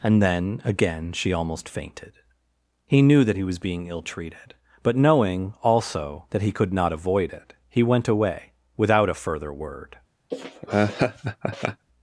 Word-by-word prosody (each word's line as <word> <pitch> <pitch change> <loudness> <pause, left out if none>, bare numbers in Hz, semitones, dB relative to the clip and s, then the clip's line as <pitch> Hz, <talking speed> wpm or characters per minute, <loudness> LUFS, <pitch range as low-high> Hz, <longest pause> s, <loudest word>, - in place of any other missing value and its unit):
and 110 -2 +5
then, 95 +2 0
again, 85 -6 -1
she 95 +2 -1
almost 85 -2 -4
fainted. - - -12 0.7
He 140 - +6
knew 140 0 +8
that 105 -5 0
he 95 - -3
was 90 -2 -4
being 85 -2 -6
ill 85 -1 -8
treated, 80 0 -12 0.3
but 120 +1 +1
knowing, 105 -10 +3
also, 110 -11 0
that 105 - -2
he 105 -1 0
could 100 -1 -1
not 90 -3 +1
avoid 90 +5 -1
it, - - -18
he 120 - +1
went 120 0 +2
away 105 -2 0 0.2
without 105 -1 +4
a - - -2
further 75 -1 -6
word. 75 +2 -13
95 Hz, 150 wpm, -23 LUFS, 85-110 Hz, 0.7 s, knew